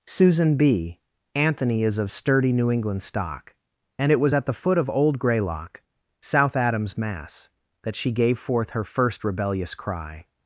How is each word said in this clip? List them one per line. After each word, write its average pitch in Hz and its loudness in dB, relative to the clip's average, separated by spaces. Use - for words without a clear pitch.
Susan 165 4
B. 98 2
Anthony 131 0
is 110 0
of 101 -2
sturdy 131 2
New 120 2
England 107 -2
stock, 82 -8
and 143 2
it 143 4
was 139 2
at 143 0
the 131 -4
foot 185 0
of 135 -2
Old 143 0
Greylock, 95 -2
South 143 2
Adams, 113 -2
Mass., 98 -8
that 110 -6
she - -4
gave 117 2
forth 117 -2
her 113 -4
first 120 -2
rebellious 98 -2
cry. 78 -10